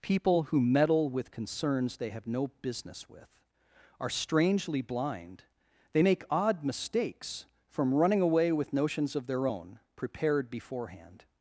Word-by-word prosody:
People 190 -3 +3
who 145 0 +2
meddle 150 +5 +4
with 130 -1 -4
concerns 125 +3 -2
they - - -5
have 110 0 -11
no 125 +4 -2
business 130 -2 -9
with, - - -24 0.6
are - - -3
strangely 165 -2 +2
blind, 120 -8 -6 0.5
they 155 - +5
make 185 +3 +5
odd 195 -2 +2
mistakes, 135 -3 -3 0.2
from 135 -3 0
running 180 +7 +5
away 165 -1 +4
with 145 -3 -2
notions 145 0 0
of 140 -4 -4
their 130 0 -1
own, 100 -3 -5 0.2
prepared 140 0 -1
beforehand. 120 0 -10
140 Hz, 140 wpm, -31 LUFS, 125-160 Hz, 0.6 s, they